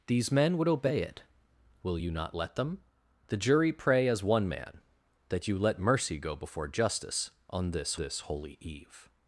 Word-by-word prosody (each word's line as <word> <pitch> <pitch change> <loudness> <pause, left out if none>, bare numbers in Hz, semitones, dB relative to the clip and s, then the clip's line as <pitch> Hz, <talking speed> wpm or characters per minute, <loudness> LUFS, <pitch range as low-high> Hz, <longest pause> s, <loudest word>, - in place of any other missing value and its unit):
These 120 0 +2
men 150 +6 +5
would 165 +1 +2
obey 160 -2 +3
it. - - -8 0.6
Will 90 -2 -2
you 85 +1 -4
not 80 +1 -5
let 85 - -4
them? 160 +10 -3 0.5
The 110 - -2
jury 150 +9 +5
pray 130 -4 +4
as 110 -5 +1
one 105 -1 +3
man 85 - -8 0.5
that 90 +3 -3
you 100 -2 0
let 105 -1 +2
mercy 100 - +2
go - - -6
before - - -7
justice - - 0 0.2
on 90 -1 -3
this 85 - -2
this - - -4
Holy 75 -1 -8
Eve." 75 -4 -15
105 Hz, 180 wpm, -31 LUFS, 85-135 Hz, 0.6 s, men